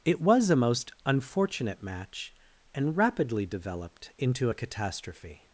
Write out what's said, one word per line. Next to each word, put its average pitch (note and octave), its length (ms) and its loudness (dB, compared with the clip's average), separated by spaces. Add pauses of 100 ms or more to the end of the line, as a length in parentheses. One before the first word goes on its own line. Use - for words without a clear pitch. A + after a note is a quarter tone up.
It E3+ 160 2
was G#3 300 6
a E3+ 60 8
most A#2+ 360 2 (140)
unfortunate C3+ 760 0
match F#2+ 500 -10 (400)
and D3 240 0
rapidly C#3+ 480 2
developed F2+ 720 -8
into B2+ 320 0
a A2+ 60 0
catastrophe. F2+ 880 -8 (120)